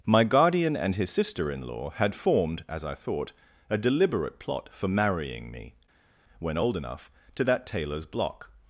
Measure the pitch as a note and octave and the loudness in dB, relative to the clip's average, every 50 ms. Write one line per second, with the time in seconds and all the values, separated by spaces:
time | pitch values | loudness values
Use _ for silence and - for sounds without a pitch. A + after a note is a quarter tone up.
0 | _ - A2 A2 A#2 A2 C3 C3+ D#3+ F3 E3+ F3+ E3 D#3+ D3+ - D2+ F#2+ F#2 G2+ | _ 6 6 6 6 6 6 6 6 6 4 2 0 0 0 0 0 0 0 0
1 | G2 - - G3 G#3+ - - - E2 D2 C#2 C2 B1+ B1 A#1+ A#1 C2+ D2 - - | -2 0 0 0 0 0 -2 -2 -2 -2 -4 -6 -8 -8 -8 -6 -8 -8 -2 0
2 | A2 G2+ G2+ - - - D3+ G#2+ F2 D#2 D#2+ D#2+ - - E2 D#2+ D2+ D2 C#2 - | -2 -2 -2 -2 0 2 4 4 2 0 -4 -6 -8 -10 -8 -6 -6 -8 -8 -8
3 | - - G2 D2 C2+ - - _ _ _ _ _ _ _ A2 G#2 G#2+ B2+ C3+ D#3 | -6 -6 -4 -4 -4 -6 -10 _ _ _ _ _ _ _ -4 0 2 2 4 4
4 | F#3+ F#3 D3 F#2 D2 B1 - _ - - C#2 B1+ - - - - - F#2 F#2+ G#2 | 4 2 2 0 -2 -2 -6 _ -6 -6 -6 -6 -6 -10 -8 -4 -2 0 2 2
5 | G#2 G#2 F#2 E2 D2 C2+ A#1+ A#1 A1+ A#1 A#1 A#1 G#1+ A1+ - _ _ _ _ _ | 2 2 0 0 -4 -6 -8 -10 -12 -12 -12 -14 -14 -16 -18 _ _ _ _ _
6 | _ _ _ _ _ _ _ - E2 D#2+ D#2 E2+ A2 B2 A2 F2 C#2 A#1+ B1+ - | _ _ _ _ _ _ _ -6 -4 -2 0 0 0 0 0 -2 -6 -6 -10 -12
7 | - - _ _ _ - _ - C3 B2+ B2+ - - - - F2+ D2+ C#2+ D2 D#2 | -14 -20 _ _ _ -16 _ -2 2 2 2 0 -2 -6 -6 -4 -4 -4 -4 -6
8 | D#2+ - - - F#2+ C#2+ - - - - - - _ | -8 -8 -4 -4 -4 -4 -6 -10 -20 -20 -20 -20 _